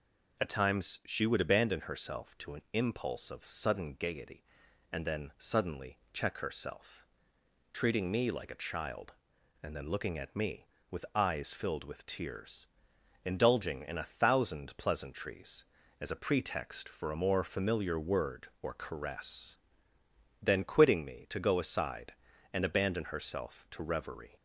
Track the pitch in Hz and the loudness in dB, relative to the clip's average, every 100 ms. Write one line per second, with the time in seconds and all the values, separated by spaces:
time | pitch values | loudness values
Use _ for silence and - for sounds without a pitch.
0 | _ _ _ _ - - 98 98 - - | _ _ _ _ -2 2 4 4 0 -6
1 | - - 110 113 82 101 117 82 - 73 | -6 0 4 4 6 6 6 0 -2 -6
2 | - 67 - - - 73 _ 110 123 - | -4 -6 -8 -14 -10 -10 _ 0 0 -2
3 | 73 60 - 64 - - 110 104 80 67 | -6 -4 -6 -10 -6 0 0 0 -2 -2
4 | 87 80 - - _ _ _ _ _ 85 | -4 -4 -10 -16 _ _ _ _ _ -4
5 | 80 76 71 - - 113 90 71 65 - | -2 -2 -6 -8 2 2 2 -6 -10 -14
6 | _ - 101 - 67 - - - - - | _ -2 -2 -2 -6 -4 -8 -10 -18 -20
7 | _ _ _ _ _ _ _ - 120 110 | _ _ _ _ _ _ _ 0 2 2
8 | 90 110 123 78 - - - 85 73 52 | 0 0 0 -2 -8 -10 -6 -4 -4 -6
9 | 50 - _ _ _ _ 78 73 71 101 | -12 -20 _ _ _ _ -8 -6 -2 -2
10 | 101 80 67 101 107 - _ _ _ 87 | -2 -4 -4 -2 -2 -4 _ _ _ -8
11 | - 107 95 78 71 - 101 76 71 - | -2 2 2 0 -4 -2 -2 -2 -6 -12
12 | - - 78 57 - - - _ _ _ | -10 -6 -6 -8 -12 -14 -16 _ _ _
13 | _ _ 92 92 117 123 87 65 71 85 | _ _ -4 6 6 6 0 -6 -6 -6
14 | 76 - 117 131 117 78 67 - 104 82 | -6 4 6 6 4 -2 -8 -2 0 0
15 | 69 65 - 53 - - - _ _ _ | -2 -8 -10 -10 -12 -12 -14 _ _ _
16 | - 82 - 143 - - - - - - | -6 -4 2 2 2 -4 -6 -8 -10 -6
17 | 80 78 92 95 90 - 95 113 92 82 | -4 2 4 4 2 0 2 2 2 0
18 | 78 95 73 64 - _ 71 - - 80 | 2 2 2 -4 -16 _ -8 -8 -8 -4
19 | 73 65 - - - - _ _ _ _ | -4 -6 -8 -8 -10 -14 _ _ _ _
20 | _ _ _ _ 104 95 95 - 147 90 | _ _ _ _ 2 2 4 6 8 6
21 | 69 62 - 101 101 90 - - 76 58 | 0 -12 -8 0 2 4 2 0 0 -4
22 | - - - - _ 95 90 98 98 87 | -12 -20 -20 -20 _ -2 2 2 2 0
23 | 78 78 - 69 58 - - - 80 82 | -4 -6 -4 -6 -8 -14 -14 -8 -2 -2
24 | 76 - - - | -2 -12 -14 -18